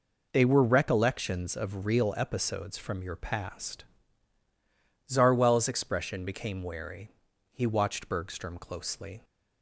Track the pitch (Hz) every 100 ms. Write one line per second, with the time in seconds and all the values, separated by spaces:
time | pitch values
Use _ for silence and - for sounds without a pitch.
0 | _ _ _ 135 127 139 123 127 - 117
1 | 117 - - 92 87 - 104 98 98 117
2 | 104 95 120 101 - 92 92 - - 98
3 | 92 85 - 110 95 - - - - _
4 | _ _ _ _ _ _ _ _ _ _
5 | - 131 123 123 120 120 113 - - 90
6 | - 95 92 95 110 95 90 82 80 92
7 | 104 _ _ _ _ - 120 107 101 -
8 | - 87 - - 87 85 - 87 - -
9 | 92 107 _ _ _ _